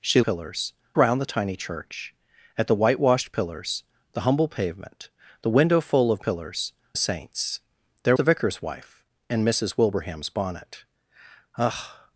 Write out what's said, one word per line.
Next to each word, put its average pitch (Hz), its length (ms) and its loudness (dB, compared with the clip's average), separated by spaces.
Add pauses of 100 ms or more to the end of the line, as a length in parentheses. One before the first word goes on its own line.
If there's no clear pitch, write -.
She - 180 4
pillars 85 540 -4 (220)
round 127 240 4
the - 140 -8
tiny 101 200 -2
church; - 580 -12 (440)
at 110 100 0
the 113 80 4
whitewashed 127 560 2
pillars, - 540 -6 (260)
the 98 160 -2
humble 147 220 2
pavement, - 600 -8 (340)
the 113 60 2
window 160 300 6
full 131 320 2
of 104 140 -2
pillars 85 540 -6 (200)
saints. - 640 -6 (440)
There 123 120 4
the 135 100 2
vicar's 135 380 0
wife. - 380 -10 (280)
And 113 180 0
Missus 113 320 0
Wilbraham's 95 500 0
bonnet. - 560 -8 (720)
Ugh! - 340 -2 (260)